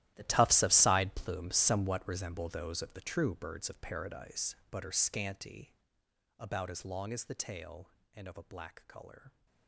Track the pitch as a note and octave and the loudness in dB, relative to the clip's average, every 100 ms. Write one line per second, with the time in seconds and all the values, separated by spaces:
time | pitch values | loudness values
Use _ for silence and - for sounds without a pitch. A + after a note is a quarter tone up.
0 | _ - - - A#2 - G2 - - F#2+ | _ -14 2 6 8 8 8 8 8 6
1 | G2 - - F2 F2 - - G#2 F#2+ F#2 | 4 -2 -4 -4 0 2 4 4 2 0
2 | - F2+ F2+ F2 E2+ E2 E2 E2+ - - | -2 -4 -4 -6 -6 -4 -4 -6 -8 -10
3 | - - C#3 E2 E2 E2 - - - E2+ | -4 0 0 0 -8 -8 -10 -8 -6 -6
4 | F2 - - - - - _ G2 F#2 - | -6 -8 -10 -6 -8 -8 _ -8 -2 0
5 | - - G2+ G2 - G2+ - _ _ _ | 0 0 -4 -6 -12 -14 -18 _ _ _
6 | _ _ _ _ A2 G2+ F#2 F2 F#2+ F#2 | _ _ _ _ -6 -4 -4 -8 -6 -6
7 | G2+ A#2 - C3 - F#2 E2 D#2+ F#2 _ | -4 -6 -8 -8 -6 -8 -10 -14 -16 _
8 | _ - F#2 F2 - F2 E2 - - - | _ -14 -12 -14 -14 -12 -12 -14 -18 -18
9 | - - C3+ _ _ _ | -16 -18 -20 _ _ _